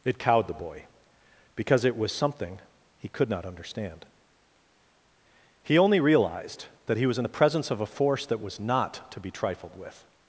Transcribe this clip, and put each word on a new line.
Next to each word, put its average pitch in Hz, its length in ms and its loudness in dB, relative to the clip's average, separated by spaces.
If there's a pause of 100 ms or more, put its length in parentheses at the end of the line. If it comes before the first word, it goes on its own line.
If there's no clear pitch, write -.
It 127 160 -2
cowed 117 280 4
the 87 60 -8
boy, 78 320 -10 (680)
because 120 300 2
it 120 100 2
was 110 160 -2
something 98 480 -4 (380)
he - 100 -14
could 127 220 -2
not 92 160 -4
understand. 87 600 -10 (1600)
He 151 140 4
only 196 220 6
realized 110 680 2 (220)
that 113 100 0
he 123 80 0
was 120 120 0
in 123 60 -2
the 113 80 -4
presence 151 400 2
of 107 120 -4
a 104 40 -2
force 139 400 -2
that 110 160 -4
was 101 180 -10
not 113 520 -2
to - 80 -12
be 92 120 -10
trifled 90 440 -6
with. - 300 -16 (240)